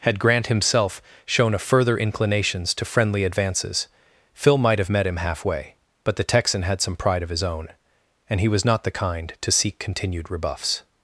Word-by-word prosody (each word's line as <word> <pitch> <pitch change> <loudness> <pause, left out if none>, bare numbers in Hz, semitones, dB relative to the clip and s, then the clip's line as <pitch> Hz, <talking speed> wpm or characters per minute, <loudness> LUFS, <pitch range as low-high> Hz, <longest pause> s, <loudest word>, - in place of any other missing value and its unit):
Had 115 -4 +1
Grant 115 +1 +4
himself 105 -4 +2 0.2
shown 115 -4 +3
a 100 - -1
further 120 +2 +3
inclinations 105 -4 0
to - - -4
friendly 105 -4 +1
advances 95 0 -1 0.5
Phil 145 -1 +5
might 115 -4 +3
have 100 +1 -2
met 100 -1 +2
him 90 -2 -3
halfway, 85 -3 -4 0.3
but - - -1
the - - -1
Texan 115 -5 +2
had 95 +1 -2
some 90 -2 0
pride 90 0 0
of 85 - -7
his 85 +2 -2
own, 80 -3 -5 0.6
and 105 - -1
he 110 - +2
was 105 -3 +1
not 115 -2 +2
the - - -3
kind 85 -4 -5
to - - -2
seek 105 -2 +4
continued 90 -4 -6
rebuffs. 85 -3 -3
100 Hz, 190 wpm, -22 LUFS, 90-110 Hz, 0.6 s, Phil